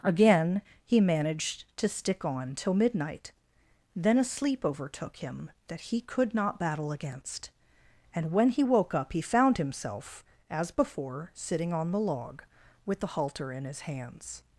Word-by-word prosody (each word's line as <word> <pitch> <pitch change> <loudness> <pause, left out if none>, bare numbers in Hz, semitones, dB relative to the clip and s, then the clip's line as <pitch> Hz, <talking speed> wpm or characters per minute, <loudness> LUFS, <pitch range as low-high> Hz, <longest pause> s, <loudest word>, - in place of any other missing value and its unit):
Again 195 -1 +6 0.2
he 235 -1 +5
managed 155 -5 +1
to 215 - +2
stick 190 -2 -3
on 130 0 -4
till 190 +6 -1
midnight: 200 -8 0 0.6
then 215 +6 +5
a 260 - +6
sleep 265 +1 -1
overtook 140 -1 -5
him 70 +4 -10 0.2
that 170 -2 -10
he 235 0 0
could 250 -1 0
not 205 -1 0
battle 155 -4 -2
against, 140 -3 -8 0.6
and 160 -1 -2
when 220 +7 +6
he 265 +3 +3
woke 240 -8 +4
up 135 - -2
he 165 - 0
found 245 +6 +5
himself, 140 -6 -6 0.3
as 165 +2 -3
before, 150 - -2
sitting 170 0 -3
on 165 +1 -1
the 205 - +1
log, 215 - -4 0.4
with 195 0 -3
the 205 - -5
halter 140 -1 -3
in 135 +1 -8
his 140 +1 -9
hands. 125 - -10
170 Hz, 160 wpm, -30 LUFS, 145-215 Hz, 0.6 s, Again